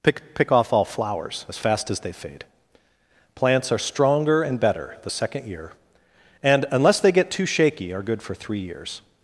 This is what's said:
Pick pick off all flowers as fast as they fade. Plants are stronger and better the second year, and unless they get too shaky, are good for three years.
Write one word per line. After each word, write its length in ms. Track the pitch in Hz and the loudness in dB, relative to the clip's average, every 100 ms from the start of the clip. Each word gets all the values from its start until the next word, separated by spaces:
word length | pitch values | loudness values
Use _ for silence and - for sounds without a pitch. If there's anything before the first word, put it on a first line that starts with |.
Pick 300 | - - - | 2 0 -12
pick 180 | - 147 | -2 4
off 220 | 127 117 | 4 4
all 120 | 113 | 2
flowers 600 | 98 - 107 104 - - - | 0 -4 -4 -4 -6 -12 -12
as 100 | - | -4
fast 340 | 110 107 - | -2 -2 -2
as 80 | 101 | -6
they 120 | 95 | -6
fade. 320 | - 80 71 - _ _ _ _ _ _ _ _ | -10 -14 -16 -20 _ _ _ _ _ _ _ _
Plants 360 | - 127 131 127 | -2 2 2 0
are 60 | 113 | -2
stronger 640 | - - 139 147 151 156 | -2 2 2 4 2 2
and 180 | 151 127 | 0 0
better 380 | 107 90 65 - | 0 0 -8 -12
the 80 | - | -10
second 360 | - 113 139 120 | -6 -6 -6 -10
year, 280 | 85 80 - _ _ _ _ _ _ | -12 -14 -18 _ _ _ _ _ _
and 240 | 139 139 139 | 2 4 2
unless 280 | 131 147 - | 4 4 6
they 120 | 196 | 4
get 180 | 180 180 | 4 0
too 160 | - 185 | -2 -2
shaky, 460 | - 156 - 90 | 2 2 0 -8
are 100 | 95 | -6
good 200 | 101 110 | -4 -6
for 120 | - | -6
three 280 | - - 104 | -12 -6 -6
years. 400 | 90 76 - - _ _ | -6 -10 -14 -16 _ _